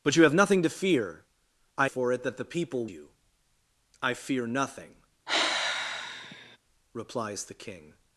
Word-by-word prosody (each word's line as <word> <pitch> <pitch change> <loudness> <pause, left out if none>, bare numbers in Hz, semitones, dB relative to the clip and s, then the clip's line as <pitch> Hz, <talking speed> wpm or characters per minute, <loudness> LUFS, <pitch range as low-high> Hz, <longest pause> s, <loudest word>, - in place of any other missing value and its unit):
But 145 - +3
you 165 - +9
have 150 -2 +8
nothing 195 0 +6
to 160 - +3
fear; 190 +2 -1 0.5
I 140 -1 +4
for 130 -2 -1
it 125 0 -2
that - - -5
the 125 - -6
people 135 -9 -4
you." 75 -6 -18 0.9
"I - - 0
fear 125 -3 -4
nothing," 135 +3 -4 2.0
replies - - -7
the - - -16
King. 75 0 -16
135 Hz, 140 wpm, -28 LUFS, 125-165 Hz, 2.0 s, you